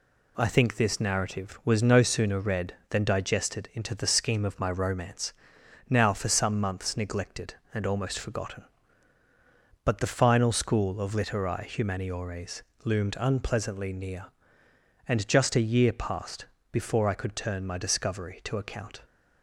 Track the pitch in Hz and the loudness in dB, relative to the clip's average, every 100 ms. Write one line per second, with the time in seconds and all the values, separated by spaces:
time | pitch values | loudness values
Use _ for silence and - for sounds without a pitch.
0 | _ _ _ - 113 - 117 - 110 - | _ _ _ -2 2 4 2 2 -2 0
1 | 104 95 92 - 95 - 120 110 120 123 | 0 0 -2 -6 -10 -6 2 4 8 8
2 | 117 - 107 98 101 92 90 - _ 107 | 6 2 2 0 0 -2 -2 -10 _ 0
3 | 104 98 95 104 - - - 113 104 - | 2 0 2 0 0 -6 -8 -8 -6 -4
4 | - - - 110 101 - 92 90 95 92 | 0 0 0 0 -2 -2 -4 0 0 -2
5 | 90 - - _ - - - - - 123 | -6 -10 -10 _ -20 -20 -20 -20 0 4
6 | 110 98 113 - 113 104 101 92 - - | 4 2 0 2 2 2 0 -2 -6 -4
7 | 104 104 92 - 87 - _ 113 98 101 | -4 -4 -6 -10 -12 -14 _ -4 -2 -2
8 | 92 - - - 90 - - _ _ _ | -2 -6 -8 -8 -8 -12 -20 _ _ _
9 | _ _ _ _ _ _ _ _ - 110 | _ _ _ _ _ _ _ _ -4 -2
10 | 127 - 123 120 120 - - 113 95 101 | -4 4 6 6 4 2 2 2 2 -2
11 | 98 107 101 107 95 90 104 - 104 92 | -2 -2 -2 -2 -2 -4 -6 -4 -2 -2
12 | 92 90 90 85 87 - - _ 113 107 | -4 -6 -6 -10 -10 -14 -16 _ -2 0
13 | 101 - 131 135 - 117 104 98 98 92 | 0 0 0 0 0 -2 -2 -6 -6 -6
14 | 95 92 - _ _ _ _ _ _ _ | -6 -8 -12 _ _ _ _ _ _ _
15 | - 117 104 135 127 131 110 120 123 - | 0 0 4 2 4 2 2 4 4 2
16 | - 85 - - - _ _ 117 - 117 | -6 -6 -8 -14 -16 _ _ -6 0 2
17 | 104 92 104 - 113 95 95 90 92 - | 2 0 -4 -6 -6 -4 -4 -6 -2 -2
18 | 98 92 87 92 - 107 - 101 98 - | -2 -4 -10 -10 -6 -6 -6 -10 -12 -16
19 | - _ _ _ | -20 _ _ _